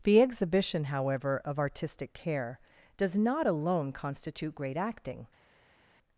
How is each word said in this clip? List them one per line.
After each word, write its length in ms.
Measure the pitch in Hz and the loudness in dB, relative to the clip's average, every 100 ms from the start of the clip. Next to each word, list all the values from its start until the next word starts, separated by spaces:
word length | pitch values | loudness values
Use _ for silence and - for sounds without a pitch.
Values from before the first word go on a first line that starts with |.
The 160 | - 214 | 8 8
exhibition, 640 | 254 233 175 185 190 170 | 6 2 2 2 2 -2
however, 560 | 139 143 135 135 139 135 | -2 0 0 0 0 -2
of 140 | - 143 | -2 -2
artistic 540 | 139 - 151 - 135 | -2 -2 -6 -6 -10
care 460 | - 170 147 117 127 - - - | -6 -4 -2 -4 -10 -18 -20 -20
does 220 | - 196 196 | -4 0 2
not 300 | 220 294 285 | 2 2 0
alone 460 | 156 160 180 139 | 0 0 0 -2
constitute 640 | 135 143 139 - - 156 | -6 -8 -6 -10 -8 -8
great 240 | 151 135 143 | -6 -6 -4
acting. 480 | 214 226 - 117 113 _ _ _ _ _ _ _ _ | -4 -6 -12 -12 -14 _ _ _ _ _ _ _ _